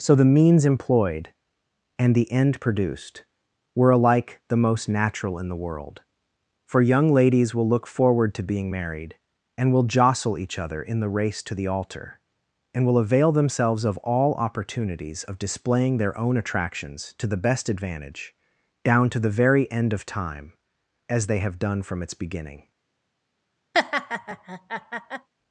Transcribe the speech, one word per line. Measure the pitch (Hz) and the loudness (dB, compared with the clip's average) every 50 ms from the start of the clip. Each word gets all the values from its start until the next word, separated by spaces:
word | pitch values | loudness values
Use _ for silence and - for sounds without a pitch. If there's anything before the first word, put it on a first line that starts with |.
So | - - 147 | 6 4 6
the | 131 135 | 6 8
means | 131 139 151 160 165 170 160 143 | 6 6 6 6 8 6 6 6
employed, | 143 135 120 - - 131 117 104 90 78 80 80 - _ _ _ _ _ _ _ _ _ _ _ _ _ - | 4 2 0 0 0 2 2 2 0 -2 -6 -10 -12 _ _ _ _ _ _ _ _ _ _ _ _ _ 0
and | 123 123 117 | 2 4 4
the | 120 113 - | 4 2 0
end | 120 127 135 139 131 - | 0 2 2 2 0 0
produced, | - 123 107 104 98 82 67 - - - _ - _ _ _ _ _ _ _ _ _ _ _ | -2 -2 0 0 -2 -4 -4 -8 -14 -20 _ -20 _ _ _ _ _ _ _ _ _ _ _
were | 120 127 127 | 2 2 4
alike | 127 123 120 120 120 120 - - - _ _ | 4 4 4 4 2 2 0 -6 -20 _ _
the | _ 120 | _ 0
most | 117 117 113 113 113 - | 2 2 2 0 -2 -2
natural | - 104 104 107 107 - - - 98 90 85 | -4 -2 0 0 -2 -2 -4 -8 -6 -6 -6
in | 92 90 | -8 -8
the | 90 85 | -8 -6
world; | 87 85 80 73 73 73 - - _ _ _ _ _ _ _ _ _ _ _ _ _ | -8 -8 -8 -10 -12 -14 -18 -20 _ _ _ _ _ _ _ _ _ _ _ _ _
for | _ - 127 | _ 2 4
young | 123 120 127 135 156 160 147 | 4 4 4 4 4 4 6
ladies | 131 127 127 123 123 123 113 113 | 6 6 6 6 4 2 2 0
will | 117 117 | 0 2
look | 110 120 120 - | 2 0 0 -2
forward | - - - 131 127 123 117 113 107 - | -6 -2 2 2 4 4 4 2 0 0
to | - 95 101 | -4 -4 -4
being | 104 101 98 92 | -4 -4 -4 -4
married, | 95 92 87 82 80 78 80 80 - _ _ _ _ _ _ _ _ | -6 -6 -6 -8 -8 -10 -12 -14 -16 _ _ _ _ _ _ _ _
and | - 127 131 | -2 0 2
will | 127 127 123 | 4 4 2
jostle | 117 107 127 123 127 131 - - 120 98 | 2 4 4 4 4 4 2 -2 -4 -4
each | 76 95 - - - | -4 -6 -8 -8 -8
other | 85 80 80 78 | -8 -6 -6 -8
in | - - 113 113 | -6 -4 -4 -2
the | 107 104 | -2 -2
race | 98 104 107 110 101 - - | -2 -2 -2 -2 -4 -6 -12
to | - 107 | -10 -8
the | 92 95 92 | -6 -4 -4
altar, | 95 95 92 _ - - - - - _ _ _ _ _ _ _ _ _ _ _ - | -4 -4 -6 _ -12 -16 -16 -16 -20 _ _ _ _ _ _ _ _ _ _ _ -2
and | 123 127 | 0 2
will | 123 123 120 | 4 4 2
avail | 110 104 127 131 151 165 | 2 4 2 4 4 4
themselves | 151 151 147 135 - - 123 113 113 110 117 | 4 2 2 0 0 0 0 0 0 0 0
of | 110 95 - - | -2 -2 -2 -4
all | 117 120 127 135 147 135 | -2 0 0 0 0 0
opportunities | - 117 110 _ 110 101 - - 123 113 98 87 76 76 78 78 - - | -2 -4 -4 _ -8 -8 -6 -6 -4 -4 -4 -6 -6 -8 -10 -10 -12 -12
of | - 98 92 | -12 -10 -8
displaying | 101 98 - - _ 123 123 123 127 131 131 | -8 -8 -8 -6 _ 0 0 2 2 0 0
their | 113 104 101 - - | 0 -2 -2 -2 -2
own | 113 123 127 | -2 -2 -2
attractions | 120 101 - - 101 87 87 - - - 71 71 71 - - - | -2 -2 -2 -4 -4 -4 -4 -8 -12 -14 -12 -14 -16 -16 -18 -10
to | - - | -8 -4
the | 104 107 92 | -4 -4 -2
best | 90 117 131 127 - - | 0 -2 -2 -2 -2 -4
advantage, | 104 90 98 92 85 76 71 69 - - - - _ _ _ _ _ _ _ _ _ _ _ | -4 -4 -4 -8 -8 -10 -12 -14 -16 -18 -18 -18 _ _ _ _ _ _ _ _ _ _ _
down | 123 120 120 123 120 | 2 4 4 4 2
to | - 123 | 0 0
the | 110 110 | -2 -2
very | 101 110 123 127 135 139 131 - | 0 2 2 4 4 2 0 0
end | 113 117 117 113 104 | -2 -2 -2 -2 -2
of | 95 - | -4 -6
time, | - - 107 92 82 73 71 73 78 _ _ _ _ _ _ _ _ _ _ _ - | -10 -8 -8 -8 -8 -10 -12 -16 -20 _ _ _ _ _ _ _ _ _ _ _ -4
as | 120 120 107 | -4 -2 0
they | 98 110 98 | 0 -2 -2
have | 98 104 90 90 | -2 -4 -4 -4
done | 110 101 101 101 | -4 -4 -4 -4
from | 95 - 95 90 | -6 -6 -8 -8
its | 87 - | -8 -10
beginning. | - _ 92 82 92 85 78 73 71 71 _ _ _ _ _ _ _ _ _ _ _ _ _ _ _ _ _ _ _ _ _ _ _ 349 - - - 269 - - 233 214 - - 196 - _ - 185 180 _ _ 226 220 - _ 233 226 - _ 254 254 _ _ _ _ _ _ | -10 _ -10 -10 -8 -10 -12 -12 -16 -20 _ _ _ _ _ _ _ _ _ _ _ _ _ _ _ _ _ _ _ _ _ _ _ -2 -2 0 -6 -8 -6 -6 -12 -12 -10 -14 -16 -16 _ -18 -18 -18 _ _ -14 -14 -14 _ -16 -16 -14 _ -16 -16 _ _ _ _ _ _